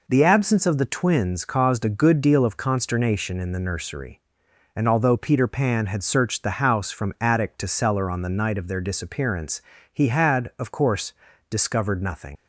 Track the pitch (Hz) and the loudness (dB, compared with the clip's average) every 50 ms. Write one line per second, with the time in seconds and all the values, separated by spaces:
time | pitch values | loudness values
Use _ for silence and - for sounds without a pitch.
0 | _ - 127 131 143 175 196 208 202 - 214 190 - 180 156 135 135 - - - | _ 2 4 4 6 6 6 4 4 2 2 2 2 2 2 2 0 -2 -2 -2
1 | - 180 170 135 98 90 90 87 - - - 135 127 127 127 113 - 110 104 - | 0 2 2 2 2 0 -2 -4 -6 -4 0 2 2 2 2 2 0 -2 0 4
2 | 151 160 165 147 135 147 147 139 127 113 - - - 135 131 127 - - 120 117 | 4 4 4 4 4 4 4 6 4 2 0 -2 -2 -2 -2 -2 -2 -2 -2 0
3 | 120 117 107 98 - - 90 92 90 90 90 90 90 92 87 82 - - - 71 | 2 0 0 -2 -2 -4 -4 -4 -4 -4 -4 -2 -2 -2 -4 -4 -6 -8 -10 -10
4 | 67 65 - _ _ _ _ _ _ _ _ _ _ _ _ 107 110 117 113 113 | -12 -12 -16 _ _ _ _ _ _ _ _ _ _ _ _ -2 2 2 2 4
5 | 113 127 123 117 - - 147 127 127 117 - 131 139 127 120 113 107 95 101 104 | 4 4 2 2 2 0 2 2 2 0 0 -2 0 0 0 0 -2 -2 -4 -4
6 | 92 - - 135 123 113 - - - 104 95 - 139 131 117 107 95 - - - | -4 0 0 0 0 0 -4 -4 -4 -4 -4 0 0 2 2 0 -2 -6 -6 -6
7 | 107 98 - _ 113 117 117 113 107 92 _ - - 92 - - 123 110 104 101 | -6 -6 -4 _ 0 2 2 2 0 -4 _ -8 -6 -6 -4 0 0 0 0 0
8 | 98 92 90 90 90 90 92 101 107 110 104 98 87 90 95 95 90 98 92 - | -2 -2 -2 -4 -4 -2 -2 -2 -2 -2 -2 -4 -4 -4 -4 -4 -4 -4 -6 -6
9 | 90 85 - - 135 123 98 85 78 73 - - _ - - - _ _ _ - | -10 -8 -6 -4 -2 -2 -2 -4 -4 -8 -10 -12 _ -20 -20 -20 _ _ _ 0
10 | 147 117 120 156 165 156 135 127 120 - _ - 127 - - - 147 123 104 92 | 0 2 2 2 2 2 2 0 -2 -6 _ -10 -10 -10 -2 0 0 2 2 0
11 | - - _ _ _ _ _ _ _ _ - 110 - - - 117 101 104 101 90 | -4 -12 _ _ _ _ _ _ _ _ -4 -4 -4 -2 -2 -2 0 0 -2 -2
12 | 95 95 82 - - 69 73 _ _ | -2 -6 -6 -8 -12 -16 -16 _ _